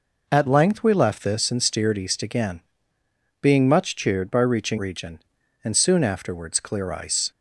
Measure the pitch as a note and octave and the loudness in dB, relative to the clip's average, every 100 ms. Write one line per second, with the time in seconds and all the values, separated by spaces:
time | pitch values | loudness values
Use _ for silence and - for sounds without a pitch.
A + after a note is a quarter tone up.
0 | _ _ _ D3 C#3+ C#3 F3 G#3+ A3+ G3 | _ _ _ 0 4 4 4 2 0 4
1 | A2+ - G2+ A2 - B2 - A#2 A2 G2+ | 2 0 -4 -2 -2 -2 -2 0 0 -2
2 | F#2 - G#2 B2 G#2+ F2 _ _ _ _ | -4 -6 -4 -4 -4 -8 _ _ _ _
3 | _ _ _ _ C#3+ C#3 C3 D#3+ - - | _ _ _ _ 2 4 6 4 2 -4
4 | A#2+ F#2+ F#2 B2 B2 A#2 - A2 G2 F2 | -2 -2 0 0 2 0 -2 -4 -6 -8
5 | E2+ E2 _ _ _ _ A2+ G#2 - F#3 | -14 -16 _ _ _ _ -2 0 2 4
6 | B2 F#2 - F2 E2 - - G#2 F#2 E2 | 2 -2 -6 -8 -6 -6 -4 -6 -4 -8
7 | E2 - - _ | -6 -4 -4 _